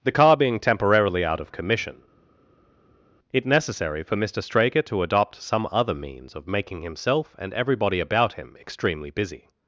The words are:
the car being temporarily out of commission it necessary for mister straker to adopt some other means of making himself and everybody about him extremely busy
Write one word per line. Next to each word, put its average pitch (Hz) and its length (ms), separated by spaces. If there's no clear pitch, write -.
the 131 80
car 156 240
being 127 240
temporarily 101 640
out 80 160
of - 120
commission 90 460
it 127 140
necessary 95 560
for 104 140
mister 104 260
straker 123 400
to 95 220
adopt 101 360
some 110 320
other 110 220
means 69 400
of 76 140
making 95 340
himself 123 560
and 98 160
everybody 107 460
about 107 340
him 64 260
extremely 76 520
busy 87 360